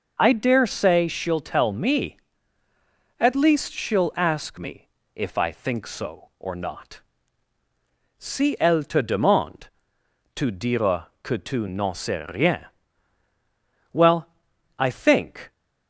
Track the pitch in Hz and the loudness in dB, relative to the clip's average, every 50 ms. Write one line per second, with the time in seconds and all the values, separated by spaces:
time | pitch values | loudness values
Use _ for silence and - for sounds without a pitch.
0 | _ _ _ - - 233 262 214 - 254 254 269 254 - - - - 190 175 175 | _ _ _ 2 2 2 2 2 2 4 4 4 2 0 -2 2 4 4 4 4
1 | 170 165 - - - 170 165 156 - - - 151 127 110 101 107 160 247 294 277 | 2 0 -4 -6 -2 -2 -2 -2 -4 -2 0 0 0 2 0 -2 -2 -2 0 -2
2 | 110 76 - _ _ _ _ _ _ _ _ _ _ _ _ _ _ _ _ _ | -2 -6 -10 _ _ _ _ _ _ _ _ _ _ _ _ _ _ _ _ _
3 | _ _ _ _ 226 254 247 277 277 320 302 285 - - - - - - 220 196 | _ _ _ _ 2 2 4 4 4 4 4 2 -2 -8 -10 -12 -6 -2 0 0
4 | 175 180 - - 180 165 156 147 - - - - 170 117 76 - _ _ _ _ | 0 0 0 0 0 0 0 -2 -6 -12 -12 -12 -12 -12 -12 -14 _ _ _ _
5 | _ _ _ - 104 90 - - 85 82 82 _ - 135 120 113 - - - - | _ _ _ -8 -8 -4 -2 -2 -2 -2 -4 _ -6 -6 -6 -6 -8 -10 -10 -8
6 | 104 - 82 85 - _ _ _ - 92 90 90 87 85 73 - - _ - - | -8 -10 -10 -14 -20 _ _ _ -8 -8 -8 -6 -8 -8 -10 -10 -18 _ -20 -20
7 | _ _ _ _ _ _ _ _ _ _ _ _ _ _ _ _ _ _ _ _ | _ _ _ _ _ _ _ _ _ _ _ _ _ _ _ _ _ _ _ _
8 | _ _ _ _ - - - - 277 294 254 - 156 170 170 160 147 _ - 156 | _ _ _ _ -14 -12 -4 -2 -2 -2 0 2 2 2 2 2 -2 _ -2 -2
9 | 120 - 107 98 120 185 208 147 82 73 - - - - _ _ _ _ _ _ | 0 0 -2 2 2 2 2 2 0 -4 -12 -20 -20 -20 _ _ _ _ _ _
10 | _ _ _ _ _ _ _ - 151 123 98 90 117 120 120 113 110 98 90 85 | _ _ _ _ _ _ _ -4 -4 -4 -4 -4 -4 -2 0 2 2 2 0 0
11 | 82 _ _ _ - - 127 98 - - 135 120 107 95 92 98 104 95 92 - | -4 _ _ _ -6 -6 -6 -6 -4 -6 -4 -4 -4 -4 -4 -4 -4 -4 -4 -6
12 | - - 98 80 76 76 82 95 143 175 139 78 - - _ _ _ _ _ _ | -6 -6 -6 -6 -6 -10 -4 0 0 0 0 -2 -10 -20 _ _ _ _ _ _
13 | _ _ _ _ _ _ _ _ _ _ _ _ _ _ _ _ _ _ - 151 | _ _ _ _ _ _ _ _ _ _ _ _ _ _ _ _ _ _ 2 4
14 | 170 165 170 170 156 _ _ _ _ _ _ _ _ _ _ - 135 131 - - | 4 4 4 2 -4 _ _ _ _ _ _ _ _ _ _ -2 -2 -2 -2 2
15 | - 302 285 131 85 - _ - - - _ _ _ _ _ _ _ | 4 4 4 4 2 -6 _ -18 -20 -20 _ _ _ _ _ _ _